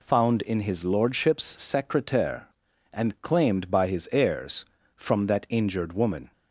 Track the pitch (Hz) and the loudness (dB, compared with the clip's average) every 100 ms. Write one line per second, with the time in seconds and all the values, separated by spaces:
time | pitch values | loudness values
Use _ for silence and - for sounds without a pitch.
0 | - 123 117 117 - 110 101 87 90 101 | 4 4 4 2 0 -2 -2 -2 0 2
1 | 120 131 160 151 - - - 139 - 147 | 2 2 0 2 -2 -2 -2 -2 0 -4
2 | - 127 78 62 - _ _ _ _ - | 0 0 0 -4 -12 _ _ _ _ -4
3 | 113 - - 175 143 98 92 95 92 90 | -4 -4 -2 2 2 0 0 0 2 -2
4 | - 135 113 69 67 - - _ _ _ | 0 2 2 0 -4 -6 -6 _ _ _
5 | - 107 101 101 - 117 104 92 85 90 | -2 0 2 0 0 0 0 -2 -4 -2
6 | 113 76 64 _ _ | -2 -2 -10 _ _